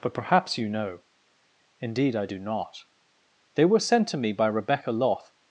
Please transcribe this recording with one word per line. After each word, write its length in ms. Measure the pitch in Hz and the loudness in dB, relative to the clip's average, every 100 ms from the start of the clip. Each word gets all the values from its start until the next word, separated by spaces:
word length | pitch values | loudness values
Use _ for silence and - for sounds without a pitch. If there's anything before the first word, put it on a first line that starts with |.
But 120 | 123 | -4
perhaps 440 | - 110 180 - - | -6 2 2 2 -6
you 100 | 110 | -4
know." 360 | 107 104 87 _ _ _ _ _ _ _ _ | -4 -6 -10 _ _ _ _ _ _ _ _
"Indeed 360 | 120 113 139 | -8 -2 0
I 100 | 110 | 0
do 140 | 98 98 | -4 -6
not." 360 | 98 110 87 - - _ _ _ _ _ _ | -6 -6 -6 -12 -20 _ _ _ _ _ _
"They 100 | - | 2
were 140 | 170 220 | 4 4
sent 280 | - 240 208 | 4 2 2
to 80 | 156 | 0
me 160 | 110 | -2
by 140 | 98 110 | 2 0
Rebecca 440 | 107 104 139 - | 0 0 -2 -2
Loth." 400 | 113 127 95 - _ _ | 0 0 0 -6 _ _